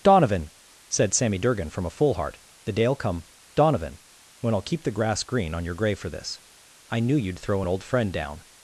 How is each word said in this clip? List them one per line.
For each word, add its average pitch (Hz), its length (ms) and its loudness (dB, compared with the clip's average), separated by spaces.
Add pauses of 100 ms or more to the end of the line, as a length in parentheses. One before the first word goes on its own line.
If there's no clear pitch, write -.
"Donovan," 113 460 6 (400)
said 104 240 0
Sammy 107 240 0
Durgan 101 320 -2
from 92 160 -6
a 82 60 -4
full 143 240 2
heart, 73 240 -6 (260)
"the 113 60 -4
day'll 113 240 2
come, 87 280 -4 (320)
Donovan, 95 440 2 (400)
when 117 140 0
I'll 98 80 0
keep - 220 -6
the 143 80 -2
grass 107 320 -2
green 92 300 -2
on 85 100 -4
your 85 120 -6
grave 101 240 0
for 92 100 -8
this. - 300 -10 (500)
I 117 100 -2
knew 120 160 2
you'd 95 240 -2
throw 98 220 -2
an 92 80 -2
old 92 160 -2
friend 110 300 0
down." 76 300 -6 (200)